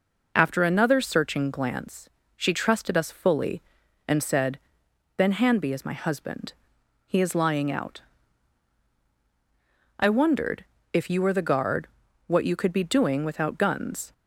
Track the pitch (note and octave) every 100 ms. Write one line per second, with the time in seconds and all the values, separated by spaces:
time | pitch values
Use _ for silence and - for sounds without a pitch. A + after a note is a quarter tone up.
0 | _ _ _ - E3 - F3 F#3 A#3 C4+
1 | - E3 D3+ C#3+ C#3 C#3 B2+ C#3 - -
2 | - _ _ _ - E3+ - A3+ - F3
3 | D#3+ - F#3 D3 A#2 - _ _ _ _
4 | - D3+ - C#3+ C3 C3+ _ _ _ _
5 | _ - F#3+ F#3+ B3 A3+ C#3+ C3+ D3 D3+
6 | E3+ C#3+ - - - _ _ _ _ _
7 | _ F#3+ F3+ E3+ D#3+ D3 C#3+ C#3+ - -
8 | _ _ _ _ _ _ _ _ _ _
9 | _ _ _ _ _ _ _ _ _ -
10 | G3+ A3 D#4+ C#4 - - - _ _ E3+
11 | - F3+ F#3+ F#3+ D#3+ C3+ G2+ D3 - _
12 | _ _ - E3+ - F3 F#3+ F#3+ F3 C4+
13 | F#3+ C3+ D#3 - D#3 - G3 D3 - -
14 | - _